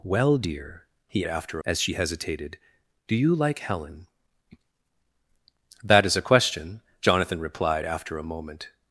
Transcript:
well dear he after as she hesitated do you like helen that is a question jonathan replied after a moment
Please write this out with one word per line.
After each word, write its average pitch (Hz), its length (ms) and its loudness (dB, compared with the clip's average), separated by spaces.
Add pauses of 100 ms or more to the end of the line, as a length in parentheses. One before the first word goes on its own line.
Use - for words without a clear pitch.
well 127 340 4
dear 80 500 -8 (200)
he - 180 -2
after 80 380 -6
as 87 160 0
she - 140 -2
hesitated 78 640 -6 (500)
do 113 80 2
you 151 180 4
like 151 260 0
helen 80 480 -8 (1700)
that 101 240 8
is 90 100 0
a 92 60 0
question 107 600 2 (180)
jonathan 90 400 2
replied 80 460 -2
after 80 340 -6
a 78 60 -8
moment 78 460 -12 (220)